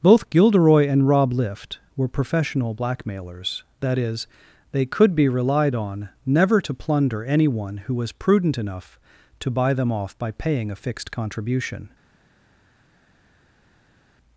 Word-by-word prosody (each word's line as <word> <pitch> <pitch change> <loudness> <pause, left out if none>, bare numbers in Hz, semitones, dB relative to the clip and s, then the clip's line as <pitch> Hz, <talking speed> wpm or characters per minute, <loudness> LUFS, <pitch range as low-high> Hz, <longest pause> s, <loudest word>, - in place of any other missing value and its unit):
Both 215 +5 +7
Gilderoy 165 -5 +7
and 140 -1 +3
Rob 140 -2 +4
Lift 120 -5 -4 0.2
were 135 -2 -1
professional 135 -2 -2
blackmailers, 100 -6 -6 0.2
that 130 -1 -1
is, 115 -2 -4 0.5
they 135 -1 0
could 200 - +4
be 150 -4 +4
relied 135 +2 +1
on 100 -2 -6 0.2
never 185 +11 +4
to 150 - -6
plunder 135 -6 -1
anyone 125 -8 0
who 105 +6 -6
was 120 -3 -4
prudent 180 -8 +2
enough 95 -5 -9 0.4
to 135 - -3
buy 130 +2 +1
them 130 -2 -1
off 100 -3 -6
by 120 -2 -5
paying 120 -3 -3
a - - -8
fixed 120 +4 -8
contribution. 115 +3 -5
130 Hz, 135 wpm, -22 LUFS, 110-145 Hz, 0.5 s, Both